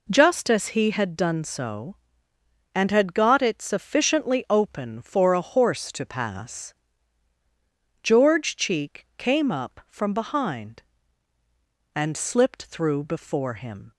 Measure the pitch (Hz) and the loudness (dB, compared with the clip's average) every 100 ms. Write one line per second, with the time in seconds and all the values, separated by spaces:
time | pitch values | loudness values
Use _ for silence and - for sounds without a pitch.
0 | - 208 320 - - 220 - 226 214 214 | 2 4 6 4 0 0 0 0 0 0
1 | 196 160 175 165 156 - 120 104 131 - | -4 -2 -2 -2 -4 -6 -6 -8 -10 -16
2 | _ _ _ _ _ _ _ 185 190 208 | _ _ _ _ _ _ _ -2 2 2
3 | 190 - 220 277 240 - - 196 - 294 | 2 2 4 4 2 -2 -6 -6 -2 0
4 | 294 311 240 254 - 208 208 - 120 113 | 2 0 0 -4 2 2 2 -6 -10 -10
5 | - 196 185 180 170 262 233 151 - - | -4 2 4 2 0 2 2 0 -8 -10
6 | 139 131 117 95 117 - - _ _ _ | -8 -6 -6 -6 -12 -16 -18 _ _ _
7 | _ _ _ _ _ _ _ _ _ _ | _ _ _ _ _ _ _ _ _ _
8 | - 226 285 320 - - - 160 147 - | 2 6 6 4 -2 -6 -4 -2 -4 -12
9 | _ - - 294 285 147 120 - _ - | _ -6 -2 0 0 -2 -6 -12 _ -6
10 | 208 202 220 294 233 123 107 113 _ _ | -2 -2 -2 -2 -2 -6 -10 -18 _ _
11 | _ _ _ _ _ _ _ _ _ 156 | _ _ _ _ _ _ _ _ _ -6
12 | 151 151 - 240 254 - - - 160 143 | -4 -4 -2 2 2 0 -20 -4 -2 -2
13 | 147 160 - 151 131 107 123 98 113 | -4 -10 -4 -4 -4 -8 -12 -14 -16